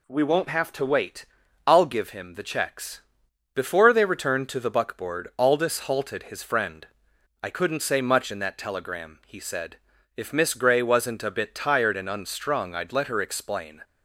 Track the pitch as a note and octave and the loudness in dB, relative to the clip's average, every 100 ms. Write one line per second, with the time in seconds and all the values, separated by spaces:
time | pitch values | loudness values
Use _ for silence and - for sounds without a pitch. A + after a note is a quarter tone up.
0 | _ C3+ D3 F3 E3 D#3+ D#3+ - C3+ C#3+ | _ 0 4 2 2 -2 -4 -4 2 2
1 | F2+ - - _ _ _ - E3 D#3+ A#2+ | 0 -10 -20 _ _ _ 8 8 8 0
2 | G2 G2+ F2+ F2 - B2+ F#2 - - - | -4 -10 -12 -12 -6 -2 -2 -4 -14 -14
3 | _ _ _ _ _ - B2+ F3 A3+ A3+ | _ _ _ _ _ -4 2 6 6 6
4 | G3+ E3+ C#3 C3 C3 C3 A#2 A#2 A2+ - | 2 0 0 -2 -2 -4 0 0 -2 -6
5 | F2+ F2 - - B2+ D3 E3 - - C3+ | -8 -6 -10 2 4 4 0 -4 -2 -4
6 | C3+ F#2+ - G2+ - A#2 F#2 D#2 - _ | -2 -10 -10 -14 -2 -2 -2 -8 -20 _
7 | _ _ _ _ G#2 - F3+ D#3 - C#3 | _ _ _ _ -10 -2 -2 -2 0 0
8 | B2 B2+ - G2+ G2 - A2 F#2+ F2 F2 | 4 2 2 -6 -6 -6 -8 -6 -8 -10
9 | D#2+ D#2+ _ G2+ - F#2 E2 - _ _ | -12 -18 _ -14 -8 -8 -8 -14 _ _
10 | _ - A2 C#3+ E3 A2 B2 B2 A#2+ A#2+ | _ -12 -4 0 0 2 4 4 4 2
11 | A#2+ A2 G#2+ G2 G#2+ - D3 C#3 A2+ F#2+ | 2 -6 -4 -4 -6 -4 0 2 2 0
12 | F#2+ G2+ F2+ - - C#3 F#2 F2 F2 B2+ | -4 -8 -8 -8 -2 -2 -2 -6 -4 -4
13 | C#3 A2+ F#2+ - - G2+ D#2+ D2+ - _ | -2 -2 -2 -6 -6 -6 -6 -18 -20 _